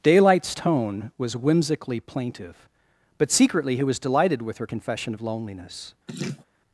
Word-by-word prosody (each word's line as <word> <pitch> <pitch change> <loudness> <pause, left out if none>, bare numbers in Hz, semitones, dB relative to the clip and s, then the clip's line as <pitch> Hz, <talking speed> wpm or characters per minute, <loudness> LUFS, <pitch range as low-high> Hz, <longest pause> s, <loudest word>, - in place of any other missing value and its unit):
Daylight's 185 +3 +6
tone 110 - -2
was 125 -1 -4
whimsically 145 -2 0
plaintive, 120 - -10 0.5
but 150 - +1
secretly 165 - +4
he 135 - -1
was 130 -3 0
delighted 140 0 +2
with 110 0 -8
her 115 - -6
confession 115 0 -6
of 110 - -11
loneliness. 100 -6 -9
125 Hz, 135 wpm, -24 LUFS, 110-150 Hz, 0.5 s, Daylight's